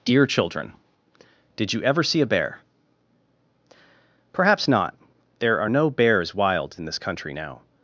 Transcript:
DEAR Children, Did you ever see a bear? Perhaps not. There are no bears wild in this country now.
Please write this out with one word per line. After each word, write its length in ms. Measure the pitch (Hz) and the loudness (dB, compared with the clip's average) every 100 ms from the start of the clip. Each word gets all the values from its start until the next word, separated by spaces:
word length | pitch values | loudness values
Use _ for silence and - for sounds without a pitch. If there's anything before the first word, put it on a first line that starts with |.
DEAR 220 | - 127 | 4 4
Children, 480 | 139 - 87 80 58 - _ _ _ _ _ _ _ | 4 2 -2 -6 -12 -16 _ _ _ _ _ _ _
Did 180 | - 107 | -6 -4
you 100 | 113 | -2
ever 180 | 127 147 | 0 0
see 200 | 156 165 | 0 0
a 40 | |
bear? 360 | 123 98 69 - _ _ _ _ _ _ _ _ _ _ _ - _ _ _ _ _ | 0 0 -2 -8 _ _ _ _ _ _ _ _ _ _ _ -20 _ _ _ _ _
Perhaps 340 | - 190 202 - | 0 2 2 2
not. 280 | 117 85 _ _ _ _ _ | 2 0 _ _ _ _ _
There 240 | 117 95 | 0 0
are 80 | 107 | 0
no 220 | 135 156 | 0 0
bears 440 | 135 117 104 85 | 2 4 4 0
wild 440 | 98 98 90 69 - | 0 0 0 -4 -10
in 80 | 78 | -10
this 120 | - | -8
country 360 | - 85 76 | -8 -8 -10
now. 260 | 71 76 64 _ _ | -12 -12 -14 _ _